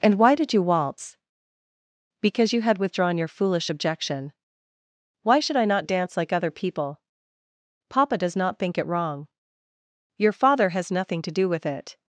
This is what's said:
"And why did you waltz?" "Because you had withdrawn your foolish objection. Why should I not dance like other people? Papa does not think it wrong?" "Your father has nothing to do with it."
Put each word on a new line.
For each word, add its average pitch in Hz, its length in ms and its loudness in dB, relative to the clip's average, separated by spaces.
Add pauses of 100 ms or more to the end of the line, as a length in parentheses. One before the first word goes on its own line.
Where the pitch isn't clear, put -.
"And 208 120 6
why 226 180 6
did 294 180 -2
you 202 120 2
waltz?" 165 520 -2 (1040)
"Because 214 320 2
you 233 80 0
had 220 180 0
withdrawn 180 400 0
your 165 80 -2
foolish 185 420 -2
objection. 147 640 -6 (920)
Why 247 160 4
should 294 180 -2
I 226 80 2
not 196 200 0
dance 180 300 -2
like 170 160 -2
other 170 180 -2
people? 147 520 -6 (880)
Papa 262 260 0
does 175 200 -2
not 185 220 -2
think 180 200 -4
it 160 80 -2
wrong?" 156 420 -6 (880)
"Your 208 160 2
father 262 380 4
has 175 200 -4
nothing 180 320 -2
to 165 100 -8
do 190 180 0
with 165 160 -2
it." - 320 -8 (160)